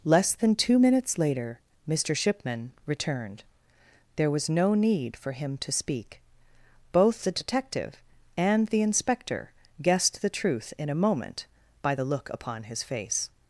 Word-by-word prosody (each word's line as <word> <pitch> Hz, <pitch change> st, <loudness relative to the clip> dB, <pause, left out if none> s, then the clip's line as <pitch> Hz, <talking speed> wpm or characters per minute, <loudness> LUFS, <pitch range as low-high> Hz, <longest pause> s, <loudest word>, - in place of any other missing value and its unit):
"Less 165 Hz, +3 st, +5 dB
than 220 Hz, -1 st, +3 dB
two 245 Hz, +3 st, +5 dB
minutes 255 Hz, -5 st, +5 dB
later 125 Hz, -7 st, -1 dB, 0.3 s
Mister 155 Hz, 0 st, 0 dB
Shipman 125 Hz, -, -2 dB, 0.2 s
returned. 125 Hz, -8 st, -4 dB, 0.7 s
There 150 Hz, -2 st, +2 dB
was 150 Hz, +1 st, -1 dB
no 175 Hz, +5 st, +3 dB
need 210 Hz, -, +1 dB
for 135 Hz, -, -7 dB
him 135 Hz, 0 st, -7 dB
to 140 Hz, -, -6 dB
speak; 130 Hz, -, -3 dB, 0.7 s
both 200 Hz, +6 st, +5 dB
the 185 Hz, -, 0 dB
detective 265 Hz, +8 st, -4 dB, 0.4 s
and 210 Hz, +5 st, +3 dB
the 220 Hz, -1 st, +2 dB
inspector 230 Hz, +4 st, 0 dB, 0.3 s
guessed 180 Hz, 0 st, +3 dB
the 205 Hz, -, +1 dB
truth 115 Hz, -, -2 dB
in 150 Hz, 0 st, -5 dB
a 160 Hz, +6 st, -1 dB
moment 210 Hz, -1 st, -1 dB, 0.3 s
by 140 Hz, -1 st, +1 dB
the 135 Hz, -1 st, -3 dB
look 140 Hz, 0 st, -4 dB
upon 115 Hz, -2 st, -8 dB
his 115 Hz, +1 st, -5 dB
face. -, -, -2 dB
160 Hz, 150 wpm, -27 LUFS, 135-210 Hz, 0.7 s, Less